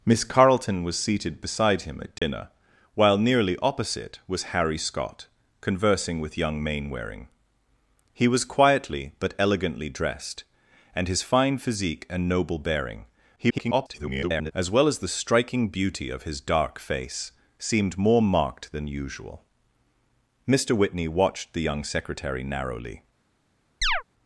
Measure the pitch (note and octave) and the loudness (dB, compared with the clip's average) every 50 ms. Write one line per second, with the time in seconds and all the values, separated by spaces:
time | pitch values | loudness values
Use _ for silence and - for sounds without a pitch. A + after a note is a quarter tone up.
0 | _ - A#2 A2+ - - - C3 C3 C3+ C3 A#2+ - - G2 F2+ E2+ F2 E2+ - | _ 4 4 4 2 2 6 8 8 8 8 4 2 -2 -2 -2 -2 -4 -4 -2
1 | - - G#2 G2 - F2 D#2 - - - - - A2 G#2+ G2 E2+ - D#2+ C2 - | -2 0 -2 0 -2 -6 -6 -6 -10 -10 -2 2 2 2 2 2 -2 -10 -12 -12
2 | - - _ - F2 D2+ B1+ G#1+ G1+ - _ _ _ _ _ _ _ _ _ G#2+ | -12 -14 _ -4 -4 -4 -4 -6 -10 -14 _ _ _ _ _ _ _ _ _ 4
3 | G#2+ G#2 G2+ G2+ A2 A#2+ B2+ B2 G#2 F#2 F2+ - - C3+ C#3 - A2 - - - | 6 6 6 6 4 4 4 4 4 2 0 0 -2 -2 -2 -2 -6 -6 -6 -8
4 | G#1+ - - - _ - F#2 F2 - - - F2+ E2 D#2+ D#2+ D#2+ - - - - | -8 -12 -16 -20 _ -6 -6 -6 -6 -4 0 0 0 0 0 -2 -6 -6 -4 -4
5 | B1+ G#1+ - - - _ _ _ _ _ _ _ - G#2+ G2 F2 G#2+ G#2 G2 F2 | -6 -6 -8 -16 -20 _ _ _ _ _ _ _ -4 -4 -2 2 4 2 2 2
6 | - - E2+ D#2+ D#2 D#2 - E2+ E2 D#2 D2+ D2+ D2+ D2+ D2+ D2 C#2+ C#2+ C2+ A#1+ | 0 -4 -2 -4 -4 -4 -2 -2 -2 -2 -2 -2 -2 -2 -2 -4 -4 -6 -8 -8
7 | A1+ G#1+ G#1 G#1 A#1+ _ _ _ _ _ _ _ _ _ _ _ _ _ _ _ | -8 -10 -12 -14 -18 _ _ _ _ _ _ _ _ _ _ _ _ _ _ _
8 | _ _ _ - B2 A#2+ B2 B2 - - - - C#3 C#3 C#3 C3+ - - D#2 C#2 | _ _ _ 2 4 4 4 2 -2 -2 4 6 6 8 6 4 0 -4 -8 -8
9 | C#2 C#2 _ _ F#2+ F#2+ - - G2 G2+ G2+ F2+ F#2 E2+ C2+ B1+ D#2 D2+ C2 - | -8 -10 _ _ -4 -4 0 2 2 2 2 2 0 -4 -4 -4 -8 -8 -4 -4
10 | E2 D2 B1+ C2+ - - - - - _ _ _ _ _ _ _ _ _ - F2+ | -4 -4 -4 -6 -12 -14 -14 -14 -16 _ _ _ _ _ _ _ _ _ -4 -4
11 | F#2 F2 F#2 - - - - B2+ C3+ C3+ C#3 B2+ - C3 A2+ G2+ G2 E2+ D#2 - | -2 0 -2 -2 0 2 2 4 4 2 0 -2 -2 -4 -4 -2 -2 -4 -4 -6
12 | - - F2 F2+ F2+ F2+ F2+ F#2 F2+ D#2+ E2+ D#2 D2 E2 D#2 D2 C2 A#1+ G#1+ G#1+ | -8 -8 -4 -2 0 2 2 2 2 0 -4 -4 -2 -2 -2 -2 -2 -6 -10 -12
13 | G#1+ _ _ _ _ _ _ _ - A#2 - - - A#2+ A#2 - - - - - | -16 _ _ _ _ _ _ _ 0 0 0 0 -2 0 0 0 -2 -4 -14 -10
14 | - C#2+ C2 C2+ C#2 F2 D#2+ D#2 D2+ D#2 - F#2 F2+ F2+ G2+ B2+ D3 D3+ B2 - | -8 -6 -4 -4 -2 -2 -2 -2 -4 -4 -4 -4 -4 0 2 4 4 4 2 -2
15 | G2 E2+ - - - - A#2 A#2 B2 - - B2+ A#2 G2+ F#2 F#2 F#2+ G2 - - | -6 -6 -6 -6 -2 2 2 2 2 0 -2 -2 -2 -2 0 -2 -2 -2 -2 -4
16 | C#2+ B1 B1+ C2 - E2 D2+ C#2+ - - E2+ D#2+ D2 C2+ - - - - D#2 C2 | -8 -6 -8 -8 -6 -8 -8 -8 -2 0 2 2 2 0 -4 -14 -6 -6 -4 -4
17 | B1+ B1+ - - - - _ _ _ _ _ _ - - A#2 A2 G2+ F#2 E2 F#2+ | -4 -8 -10 -10 -12 -12 _ _ _ _ _ _ -6 -2 0 0 0 0 -2 0
18 | G2 G#2+ A#2 A#2 A2 G2+ F#2 E2 D2 B1+ - - - - - D2+ D2 C#2+ C#2 C#2 | 2 4 4 6 4 4 4 2 2 0 -4 -10 -18 -10 -8 -8 -8 -6 -6 -8
19 | C#2 C2+ - - - G#1 - - _ _ _ _ _ _ _ _ _ _ _ _ | -8 -8 -10 -12 -14 -14 -16 -18 _ _ _ _ _ _ _ _ _ _ _ _
20 | _ _ _ _ _ _ _ _ _ A#2+ C3 C3 - - C3 G2+ G2+ F#2+ - F2+ | _ _ _ _ _ _ _ _ _ 2 2 2 4 0 4 4 4 2 2 -2
21 | E2 D#2+ D#2+ F2 F#2+ - - - - _ - E2+ D#2+ D2+ D2 D2 D2 - - E2 | -4 -2 2 2 2 2 2 -4 -16 _ -4 -2 -2 0 -2 -2 -6 -4 -6 -6
22 | - - C#2+ - - C#2+ C2 B1+ C2 C#2 C#2 C2+ C2 B1+ A#1+ A#1 A#1 A#1+ G#1 - | -4 -4 -10 -6 -6 -6 -6 -4 -6 -6 -6 -4 -6 -6 -8 -8 -10 -12 -14 -14
23 | _ _ _ _ _ _ _ _ _ _ _ _ _ _ _ _ - - - D#5+ | _ _ _ _ _ _ _ _ _ _ _ _ _ _ _ _ -2 -2 -2 -2
24 | B4 _ _ _ _ | -4 _ _ _ _